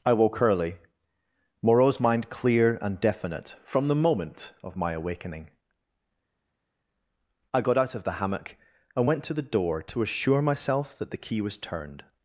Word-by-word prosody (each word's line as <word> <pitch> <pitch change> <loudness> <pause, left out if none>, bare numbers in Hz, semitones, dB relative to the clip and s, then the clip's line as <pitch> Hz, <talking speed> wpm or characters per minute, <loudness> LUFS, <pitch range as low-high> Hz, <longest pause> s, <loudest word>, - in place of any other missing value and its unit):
I 125 - +5
woke 110 0 +3
early. 95 -6 +2 0.8
Moreau's 125 +4 +5
mind, 115 -1 +1
clear 115 -2 +3
and 100 -3 -4
definite, - - -2
from 135 +1 -1
the 145 +1 +2
moment 155 - 0
of - - -12
my 85 -2 -2
awakening. 80 -1 -8 2.0
I - - +3
got 125 - +1
out 130 0 +2
of 110 -6 -8
the - - -2
hammock 95 0 -5 0.4
and 125 +3 +3
went 150 0 +1
to 160 - -2
the 150 -3 -5
door 85 -3 0
to 115 +7 -2
assure 135 +6 +3
myself 140 -1 +2
that - - -7
the - - -10
key 110 -2 -3
was 105 0 -2
turned. 75 -7 -9
115 Hz, 160 wpm, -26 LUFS, 90-135 Hz, 2.0 s, I